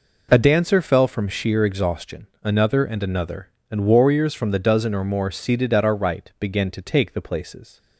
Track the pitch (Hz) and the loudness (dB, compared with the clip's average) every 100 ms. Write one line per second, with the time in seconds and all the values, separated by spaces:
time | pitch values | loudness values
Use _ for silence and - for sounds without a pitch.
0 | _ _ _ 123 143 160 170 196 - 131 | _ _ _ 4 6 2 2 0 4 2
1 | 131 - 101 - 117 110 107 95 90 85 | 2 -2 -6 -4 -2 0 0 0 -2 -4
2 | - - 110 _ 107 104 110 139 135 107 | -10 -16 -18 _ -2 0 2 0 -2 -4
3 | 95 92 85 87 - _ _ 107 101 113 | -4 -4 -4 -8 -14 _ _ -4 4 6
4 | 139 147 156 - 110 98 104 110 113 101 | 6 2 -2 -4 -2 0 2 0 0 -4
5 | 98 101 98 - - 120 127 110 110 104 | -4 -4 -4 -6 -4 -2 0 2 0 0
6 | 92 85 - _ 101 101 95 - - 151 | -2 -4 -12 _ -4 -2 -4 -6 -2 -2
7 | 110 - - 82 - - - _ _ | -2 -6 -6 -8 -8 -18 -20 _ _